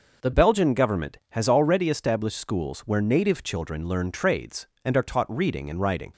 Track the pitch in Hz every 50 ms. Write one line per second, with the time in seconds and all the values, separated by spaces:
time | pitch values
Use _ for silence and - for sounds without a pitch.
0 | _ _ _ _ - 127 - 139 165 208 226 202 180 147 120 104 131 107 104 87
1 | 78 71 - - _ _ - 113 107 123 120 143 151 151 175 190 180 160 147 -
2 | - 120 113 107 110 110 - - - - 110 90 78 67 71 - - - 104 104
3 | 104 104 123 165 202 202 175 - - - - 85 80 - 80 78 80 85 92 90
4 | 90 92 - - - 190 143 76 60 - - - - _ _ _ _ 131 127 135
5 | 123 - - 127 113 - 110 135 196 165 87 69 69 73 78 90 98 98 92 73
6 | 62 50 -